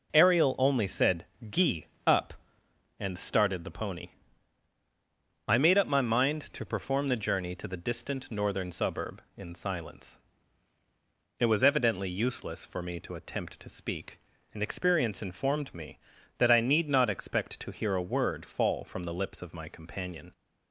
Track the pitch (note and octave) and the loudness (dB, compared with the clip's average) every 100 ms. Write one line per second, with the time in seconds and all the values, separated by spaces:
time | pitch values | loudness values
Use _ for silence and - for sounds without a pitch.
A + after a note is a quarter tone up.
0 | _ D3+ F3+ F3 C#3+ - C3+ C3 G2 - | _ 6 8 6 4 4 4 4 0 4
1 | A#2 F2 - _ A2 D#3+ F3 E2 - _ | 2 2 -4 _ -4 2 2 0 -8 _
2 | - B2+ - - _ _ _ _ _ _ | 2 2 2 -18 _ _ _ _ _ _
3 | G2 F2+ - A2+ G2+ F#2 E2 - G#2 E2+ | -4 -2 0 2 4 2 -6 -6 -4 -4
4 | F2+ _ _ _ _ _ _ _ _ _ | -10 _ _ _ _ _ _ _ _ _
5 | _ _ _ _ - A2+ D#3 F#3 E3+ C#3 | _ _ _ _ 0 4 6 4 4 2
6 | A#2+ A#2 C3+ D#3 - - - G#2 - C#3 | 2 2 2 -2 -8 -10 -4 -4 0 0
7 | C#3+ A#2+ G#2 F#2+ F2+ F2+ F#2 F2+ A#2+ - | 0 0 0 0 -2 -6 -6 -4 -4 -4
8 | - C3+ - G#2 G#2 F#2+ F2+ - G2+ E2+ | -4 -6 -4 -2 0 0 -4 -2 -2 -2
9 | E2+ G2 _ - F2+ F2 G2+ F#2 D#2+ - | -6 -10 _ -12 -10 -6 -4 -4 -6 -12
10 | - - _ _ _ _ _ _ _ _ | -18 -18 _ _ _ _ _ _ _ _
11 | _ _ _ _ A#2 G#2 C3 C#3+ A#2 F#2+ | _ _ _ _ 2 4 4 4 0 0
12 | F#2+ F2+ B2 - F2 E2 - F#2 F2 F2 | -4 0 0 0 -6 -8 -6 -6 -4 -6
13 | - E2+ - G#2 E2+ - - - - E2+ | -6 -10 -6 -6 -8 -12 -14 -10 -6 -6
14 | - - _ _ _ A2 G#2 - F3+ F3 | -8 -20 _ _ _ -6 -4 0 2 2
15 | A#2 G2+ G2 - C#3 D3+ C#3+ E2+ D2+ - | 0 -2 -6 -2 -2 0 -4 -8 -10 -12
16 | _ - _ _ A#2+ A#2 A#2 D3+ D#3 C#3 | _ -20 _ _ 4 4 4 0 2 2
17 | A#2 F#2+ - A2+ - - - - G#2+ F#2 | 2 0 -2 -2 -4 -10 -10 -4 0 0
18 | F2+ C3 A2+ D#2 - - A2 D#2+ - - | 0 0 0 -2 -8 0 0 0 -6 -6
19 | E2+ E2+ G2 - E2 E2+ D#2+ - E2 - | -4 -2 -4 -6 -10 -8 -10 -12 -10 -8
20 | F#2 E2 D2 _ _ _ _ | -8 -8 -14 _ _ _ _